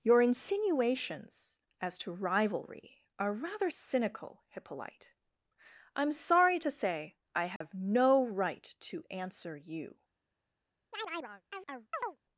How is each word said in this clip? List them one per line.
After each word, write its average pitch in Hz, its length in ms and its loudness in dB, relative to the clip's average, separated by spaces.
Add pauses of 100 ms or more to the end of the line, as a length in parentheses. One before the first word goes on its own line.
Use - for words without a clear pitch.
"Your 240 180 8
insinuations 254 1400 0 (220)
as 180 200 -6
to - 120 -6
rivalry 190 880 -2 (180)
are 202 140 0
rather 349 360 -2
cynical, - 800 -4
Hippolyte. - 640 -12 (840)
I'm 294 160 0
sorry 359 460 6
to 302 120 0
say 165 460 -4 (180)
I 175 120 0
have 180 280 -10
no 247 500 4
right 190 540 -4
to - 320 -8
answer 185 460 -8
you! 156 420 -10 (2500)